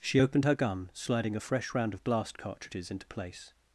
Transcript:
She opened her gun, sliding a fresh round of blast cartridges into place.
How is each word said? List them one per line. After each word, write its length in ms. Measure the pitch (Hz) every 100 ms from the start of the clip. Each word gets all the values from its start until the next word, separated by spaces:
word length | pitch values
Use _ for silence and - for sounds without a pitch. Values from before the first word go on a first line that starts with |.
She 160 | - 131
opened 280 | 135 147
her 100 | 143
gun, 380 | 143 120 92 92
sliding 460 | - - 120 110 107
a 20 |
fresh 340 | - 127 -
round 200 | 131 113
of 100 | 98
blast 340 | - 113 104 -
cartridges 540 | 101 - - 95 87
into 140 | 95 -
place. 480 | - 92 - - _ _